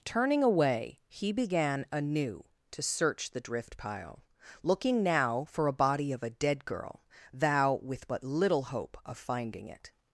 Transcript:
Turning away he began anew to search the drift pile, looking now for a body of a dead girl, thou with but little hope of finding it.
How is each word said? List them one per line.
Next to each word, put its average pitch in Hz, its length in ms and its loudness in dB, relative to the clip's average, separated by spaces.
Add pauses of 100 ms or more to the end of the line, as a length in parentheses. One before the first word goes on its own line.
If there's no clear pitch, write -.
Turning 277 400 2
away 135 640 2
he - 240 -4
began 165 600 0
anew 147 520 -2 (280)
to - 100 -10
search - 500 0
the 123 100 -6
drift 117 360 -6
pile, 98 460 -10 (400)
looking 214 400 2
now 139 440 2
for 151 200 0
a 139 60 0
body 139 380 2
of 123 120 -6
a 117 60 -6
dead 143 360 -2
girl, - 360 -8 (300)
thou 139 420 4
with 127 340 -6
but - 160 -4
little 151 400 2
hope - 420 -6
of - 120 -12
finding 117 500 -6
it. - 240 -18 (220)